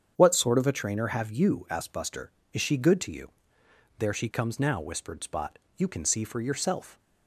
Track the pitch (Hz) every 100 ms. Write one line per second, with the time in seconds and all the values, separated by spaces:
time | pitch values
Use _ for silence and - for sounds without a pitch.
0 | _ - 175 - 123 123 131 131 104 101
1 | 113 117 113 110 190 - - 85 - -
2 | 80 65 - _ _ - - 139 143 185
3 | - 71 67 _ _ _ _ _ _ -
4 | 107 104 117 - 117 113 143 110 78 85
5 | - 78 - 82 76 - _ _ 185 90
6 | 80 110 110 120 120 139 - 185 - -
7 | _ _